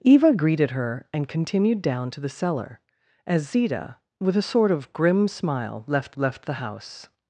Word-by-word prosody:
Eva 285 +4 +9
greeted 155 - +2
her 125 0 -4
and 150 -2 -2
continued 195 - +1
down 125 -6 -2
to 125 - -11
the 140 -1 -5
cellar, 145 - -4 0.5
as 165 -4 0
Zita, 240 - -1 0.2
with 190 -1 +1
a 210 - +4
sort 215 0 +3
of 145 -7 -2
grim 180 +6 +4
smile, 130 - -5
left 140 -2 -2
left 135 +2 -3
the 145 -4 -5
house. 105 -5 -11
155 Hz, 175 wpm, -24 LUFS, 135-195 Hz, 0.5 s, Eva